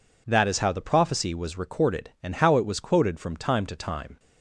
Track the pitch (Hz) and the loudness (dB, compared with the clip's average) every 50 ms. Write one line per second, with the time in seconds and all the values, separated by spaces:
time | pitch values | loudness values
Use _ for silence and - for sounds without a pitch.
0 | _ _ _ _ _ 110 113 110 104 101 95 - 110 98 90 95 - - - 160 | _ _ _ _ _ 2 4 4 4 4 2 2 0 0 0 -2 -2 2 4 4
1 | 170 - 131 - - 92 85 85 87 82 85 92 90 - - - 160 127 90 76 | 4 2 0 -4 -2 -4 -4 -4 -6 -6 -6 -8 -8 -8 -2 0 0 0 0 -2
2 | - - _ _ - 92 90 - 151 165 156 127 104 104 98 - - - 180 180 | -8 -12 _ _ -10 -8 -2 2 4 4 4 4 2 0 -6 -6 -2 0 2 2
3 | 135 98 82 - - 90 82 - - - 131 110 98 - 87 - - - 82 73 | 2 2 -2 -4 -8 -8 -8 -4 -2 0 0 0 0 -4 -8 -8 -6 -6 -6 -6
4 | - - - _ _ _ _ _ | -8 -12 -16 _ _ _ _ _